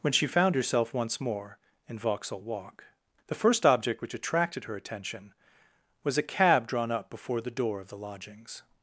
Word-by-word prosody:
When 150 - 0
she 150 - +5
found 180 +3 +4
herself 120 -3 +1
once 120 -1 -2
more 105 -5 -5 0.3
in 115 -2 -10
Vauxhall 105 -3 -3
Walk, 105 -1 -9 0.4
the - - -4
first 230 +1 +4
object 120 -2 +5
which - - -7
attracted 170 +8 -1
her 110 - -7
attention 100 -1 -9 0.7
was 145 -1 0
a 150 - +3
cab 165 - +5
drawn 120 -1 -2
up 115 - -3
before 120 -2 -5
the 125 +2 -7
door 115 -5 -2
of 95 - -18
the 100 - -12
lodgings. 105 +2 -12
115 Hz, 185 wpm, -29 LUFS, 105-130 Hz, 0.7 s, she